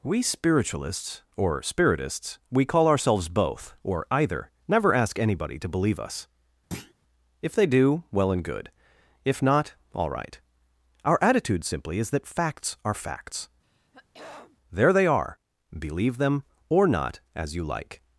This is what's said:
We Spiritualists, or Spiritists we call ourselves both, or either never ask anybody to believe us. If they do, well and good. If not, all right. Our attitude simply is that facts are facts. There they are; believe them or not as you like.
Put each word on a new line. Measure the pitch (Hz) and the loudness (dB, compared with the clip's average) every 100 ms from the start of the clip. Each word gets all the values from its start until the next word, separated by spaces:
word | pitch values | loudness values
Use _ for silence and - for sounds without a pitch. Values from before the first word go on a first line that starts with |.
We | 127 220 | -2 -2
Spiritualists, | 247 - 165 156 - 78 69 92 - - _ - | -2 0 2 4 2 -4 -6 -8 -10 -14 _ -2
or | 95 71 | -2 -2
Spiritists | - - 170 76 67 - - - _ | -4 0 2 2 -4 -8 -12 -16 _
we | 127 | 0
call | 131 165 160 | 2 4 4
ourselves | 147 - 107 82 | 4 4 2 0
both, | 90 78 - - - | 0 0 -2 -14 -10
or | - 87 - | -6 -4 -2
either | 135 147 76 - _ - | -2 0 -2 -8 _ -2
never | 220 202 | 2 4
ask | 127 110 - | 4 0 0
anybody | 113 90 76 64 | 0 0 -4 -8
to | 92 | -6
believe | 92 101 90 | -2 0 -2
us. | - - - _ _ _ _ - - _ _ _ _ _ | -6 -12 -14 _ _ _ _ -12 -12 _ _ _ _ _
If | 160 | -4
they | - 185 | 2 4
do, | 127 135 160 - | 6 6 2 -2
well | 98 95 | 0 2
and | 92 | 0
good. | 82 53 - _ _ _ _ _ | -2 -8 -10 _ _ _ _ _
If | 135 131 | -4 0
not, | 135 143 151 _ _ | 4 2 0 _ _
all | - 80 | -6 -4
right. | 64 - - _ _ _ _ _ _ | -4 -10 -18 _ _ _ _ _ _
Our | - 170 | 0 2
attitude | 202 262 - 90 | 4 2 0 -4
simply | - 78 78 92 | -2 -8 -4 -4
is | 113 | -2
that | 143 - | -2 -4
facts | - 165 - - - | -4 -4 -4 -10 -6
are | 107 | -4
facts. | 104 - 69 - - - _ _ _ _ 262 _ - - - - _ _ | -4 -6 -12 -10 -12 -14 _ _ _ _ -20 _ -20 -18 -18 -20 _ _
There | - 139 | 2 4
they | 190 180 | 6 4
are; | 127 67 - _ _ _ 82 | 2 -2 -10 _ _ _ -10
believe | 76 80 120 123 | -6 -2 -2 0
them | 139 143 - _ _ | 0 0 -4 _ _
or | 170 196 | 2 4
not | 92 64 - _ | 2 -2 -8 _
as | - 80 85 | -10 -8 -6
you | |
like. | 78 57 - - _ | -6 -6 -8 -18 _